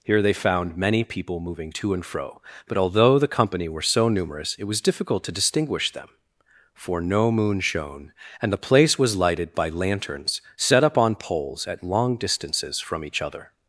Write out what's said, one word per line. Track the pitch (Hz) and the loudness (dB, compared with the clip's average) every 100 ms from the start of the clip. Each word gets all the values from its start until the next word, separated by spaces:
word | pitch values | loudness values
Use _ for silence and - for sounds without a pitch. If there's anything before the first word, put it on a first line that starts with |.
Here | - 107 | 2 2
they | 101 | 4
found | 95 104 90 90 82 | 2 2 2 -2 -2
many | 98 110 | 0 0
people | 113 95 87 87 | -2 -8 -8 -8
moving | 85 85 80 | -6 -8 -10
to | - 104 | -6 -2
and | 92 | -2
fro, | 85 78 67 - - - - | -4 -8 -8 -14 -20 -20 -4
but | 98 | 0
although | 92 101 120 139 | 2 6 6 6
the | 139 | 2
company | - 107 90 85 | 2 0 0 -6
were | 80 | -4
so | - 120 117 | 0 2 2
numerous | 101 80 73 76 - | 2 -2 -6 -8 -8
it | |
was | 101 107 | -6 0
difficult | - - 202 101 | 0 -2 -4 -4
to | - | -4
distinguish | 87 - 156 151 85 - | -2 0 0 -2 -2 -4
them, | 67 - _ _ _ _ _ _ | -6 -16 _ _ _ _ _ _
for | _ - 87 | _ -4 -2
no | 87 101 117 | 0 2 4
moon | 113 104 98 | 2 0 0
shone, | - 82 73 71 73 _ - - | -2 -4 -6 -12 -18 _ -20 -6
and | 113 | -2
the | 98 | -2
place | - 131 156 - | 4 6 6 4
was | 127 98 | 2 4
lighted | 87 87 82 | 2 2 -2
by | - 80 | -2 -4
lanterns | 85 95 98 - 69 73 - - - | -2 -2 -2 -6 -8 -6 -8 -12 -6
set | - 127 | 4 6
up | 151 135 | 6 4
on | 113 104 | 2 0
poles | - 85 69 - - | -4 -4 -4 -8 -8
at | 82 | -8
long | 90 101 123 120 | -2 0 0 -2
distances | 98 - 71 - 71 73 | -2 -4 -4 -6 -6 -8
from | - 80 | -6 -8
each | 76 - | -6 -6
other. | 76 - - _ | -6 -10 -18 _